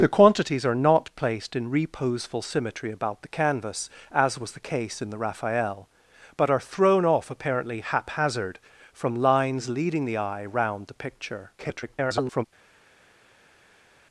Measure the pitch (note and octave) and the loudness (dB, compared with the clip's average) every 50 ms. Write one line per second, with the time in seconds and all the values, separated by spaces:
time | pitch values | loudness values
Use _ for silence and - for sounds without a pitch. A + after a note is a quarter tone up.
0 | F#3+ D3+ - - G3+ G#3 G#3 - D#3+ - D3 B2+ B2 B2+ A#2 B2 C3+ D3+ D#3+ D#3+ | 4 4 8 10 10 10 10 6 -2 -2 -2 0 0 0 0 4 4 6 6 4
1 | - - _ - D3 A#2+ A2+ G#2+ - - - C3 A#2 A#2 C3 D3+ D#3+ D#3 - - | 2 -2 _ -4 -2 -2 -2 -4 -8 -6 -6 -6 -4 0 0 0 0 -2 -4 -2
2 | C#3+ B2+ A#2+ A#2+ - - - A#2 - - - D#3 B2 A2 - - - A2 G#2+ G#2 | -2 -2 -2 -2 -6 -6 -8 -8 -8 -4 -4 -2 -2 -2 -6 -6 -8 -8 -6 -4
3 | A2+ G#2+ G#2 _ - - - - D#3 D3+ C#3+ B2 G2+ G#2+ - - - - - - | -6 -6 -6 _ -14 -12 -4 0 0 2 0 0 -4 -6 -8 -8 -10 -12 -14 -20
4 | - - - C#3+ C3+ C3+ - C3+ A#2 - - - - - D3+ B2+ A2+ G#2 - - | -20 -2 2 2 2 2 0 -4 -10 -12 -12 -16 -10 -6 -4 -4 -4 -6 -6 -8
5 | B2 G#2 G#2+ G#2+ A2+ G#2+ G2+ - - A2 A2+ A#2+ A2+ G#2 G2 G2+ F#2+ _ _ _ | -8 -8 -6 -4 -6 -6 -6 -4 -4 -2 0 0 0 -2 -4 -8 -14 _ _ _
6 | _ _ _ - - - _ - D3+ C#3 C#3 B2+ - - - - F#3+ F#3+ F#3+ F#3+ | _ _ _ -20 -20 -18 _ 0 2 2 2 0 0 -6 0 4 6 6 6 6
7 | F3 E3 D#3+ B2 - - C#3+ _ - D3 C3 B2+ B2 A#2 A#2+ A2 - - - C3+ | 4 4 2 2 0 -4 -14 _ -4 -2 -2 -2 -2 -4 -8 -8 -6 -2 -2 -2
8 | - - - - D3+ D3 A#2 A#2+ G2+ F#2 F2+ - _ - - - - - _ - | -2 -4 -4 -2 -2 0 0 -2 -6 -6 -8 -14 _ -20 -20 -20 -20 -20 _ -4
9 | - B2+ A#2 A#2+ B2+ C3 C3 C3+ C3+ C3+ C3 C3 A#2+ B2+ A#2+ C3 D#3+ F3 D#3+ D#3+ | -4 -2 0 2 4 4 6 4 2 0 -2 -4 -4 -4 -2 -2 -2 0 0 0
10 | C#3 A#2+ A2+ G#2+ G#2 G2+ G2+ G2+ G#2 G2+ G2+ A#2+ A#2 A2 G#2 G2+ G2+ - - _ | -2 0 -2 -2 -2 -4 -4 -6 -8 -4 -2 0 0 0 -2 -6 -10 -14 -14 _
11 | - C3 - _ - - A#2 G#2 G2 - _ - - D3+ - - - - _ - | -12 -12 -10 _ -12 -10 -10 -12 -12 -16 _ -10 -10 -8 -8 -8 -12 -10 _ -2
12 | C#3 C3 A#2+ B2+ C3+ B2+ - C3+ A2+ _ _ _ _ _ _ _ _ _ _ _ | -2 0 0 -2 -2 -2 -2 -4 -4 _ _ _ _ _ _ _ _ _ _ _
13 | _ _ _ _ _ _ _ _ _ _ _ _ _ _ _ _ _ _ _ _ | _ _ _ _ _ _ _ _ _ _ _ _ _ _ _ _ _ _ _ _
14 | _ _ | _ _